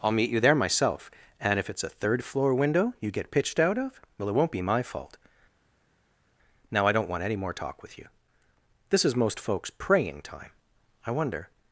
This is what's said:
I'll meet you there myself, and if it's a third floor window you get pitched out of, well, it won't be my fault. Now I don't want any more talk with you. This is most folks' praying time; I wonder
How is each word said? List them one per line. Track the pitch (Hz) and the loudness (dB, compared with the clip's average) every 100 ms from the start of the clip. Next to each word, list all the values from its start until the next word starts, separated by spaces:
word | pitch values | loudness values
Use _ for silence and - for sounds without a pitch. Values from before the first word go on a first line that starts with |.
I'll | 107 | 2
meet | 110 113 | 2 2
you | 117 | 4
there | 123 | 4
myself, | 151 92 - 131 - - - - _ | 4 2 2 2 0 -12 -20 -20 _
and | 104 101 | 0 0
if | 95 | 0
it's | - | -6
a | - | -8
third | - 104 123 | -2 0 0
floor | - 135 135 | -2 0 2
window | 131 147 160 226 - | 2 2 2 0 -4
you | 107 | -6
get | 101 - | -6 -2
pitched | 143 - - | -2 0 0
out | 165 214 | 2 0
of, | 262 - - - | -6 -12 -20 -6
well, | 104 | 0
it | |
won't | 110 160 | 2 2
be | 92 | 0
my | 92 113 | 0 0
fault. | 120 - 67 - _ _ _ _ _ _ _ _ _ _ _ _ _ _ _ | -2 -10 -12 -20 _ _ _ _ _ _ _ _ _ _ _ _ _ _ _
Now | 107 101 | 2 4
I | |
don't | 107 90 | 2 0
want | 87 | -4
any | 95 104 | -2 -4
more | 92 | -4
talk | - 71 - | -6 -8 -10
with | - - | -18 -18
you. | - _ _ _ _ _ _ _ _ | -20 _ _ _ _ _ _ _ _
This | - | 2
is | 151 | 2
most | 123 113 - | 2 0 0
folks' | - 95 - | -2 -2 -4
praying | _ - 190 95 71 | _ 2 2 2 -8
time; | - - - _ _ _ _ _ - | -14 -16 -18 _ _ _ _ _ -6
I | |
wonder | 127 147 80 - _ _ | -4 -4 -6 -10 _ _